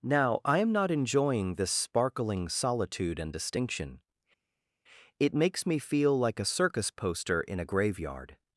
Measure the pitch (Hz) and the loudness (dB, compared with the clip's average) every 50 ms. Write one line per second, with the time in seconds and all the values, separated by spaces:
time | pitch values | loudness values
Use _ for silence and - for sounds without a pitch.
0 | - 123 143 143 139 123 113 - _ 143 143 175 214 226 214 208 196 180 170 147 | 0 2 2 4 4 4 2 0 _ 2 2 2 2 2 2 2 2 2 2 0
1 | 135 113 131 139 139 143 131 110 95 92 90 92 95 90 - - - - - 117 | 0 2 2 2 4 4 2 2 0 -2 0 -2 -2 0 0 -2 -2 0 0 2
2 | 123 131 _ - 117 107 104 92 87 85 - - - 127 123 117 101 87 - - | 2 2 _ -2 -2 -2 -2 -2 -2 -4 -4 -2 0 0 0 0 -2 -4 -2 -4
3 | 95 85 82 80 80 78 76 80 - - - 123 127 117 - - 82 69 65 65 | -4 -4 -2 -4 -6 -6 -6 -6 -8 -4 -2 -4 -4 -2 -4 -8 -8 -10 -10 -16
4 | _ _ _ _ _ _ _ _ _ _ _ _ _ _ _ _ _ - - - | _ _ _ _ _ _ _ _ _ _ _ _ _ _ _ _ _ -20 -20 -20
5 | - _ _ _ 147 143 143 147 156 185 - - - 190 160 143 - - 151 147 | -20 _ _ _ -2 0 2 2 0 2 0 -2 -2 -2 -2 -2 -2 0 2 4
6 | 147 143 139 131 123 113 107 - 101 - - - 180 175 - 120 101 - _ - | 4 4 4 4 2 0 0 0 -4 -2 0 0 0 0 0 -2 -4 -4 _ -4
7 | - 92 85 - - - 90 82 - - 95 90 85 - 98 98 104 107 95 - | -4 -4 -2 -2 -2 0 0 0 0 -2 -4 -6 -4 -2 0 2 2 2 0 -4
8 | 80 73 67 65 65 - - _ _ _ _ | -8 -8 -8 -12 -14 -16 -20 _ _ _ _